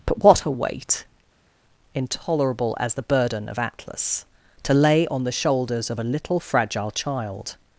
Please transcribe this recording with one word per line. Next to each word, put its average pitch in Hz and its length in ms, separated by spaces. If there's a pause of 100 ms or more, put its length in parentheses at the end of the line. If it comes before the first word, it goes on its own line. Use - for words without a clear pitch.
But - 160
what 190 220
a 151 60
weight, - 540 (920)
intolerable 131 840
as 120 160
the 131 80
burden 120 480
of 110 100
Atlas, - 640 (400)
to 139 100
lay 151 340
on 131 180
the 123 60
shoulders 127 580
of 117 100
a 113 60
little 147 340
fragile 107 540
child! 107 640 (220)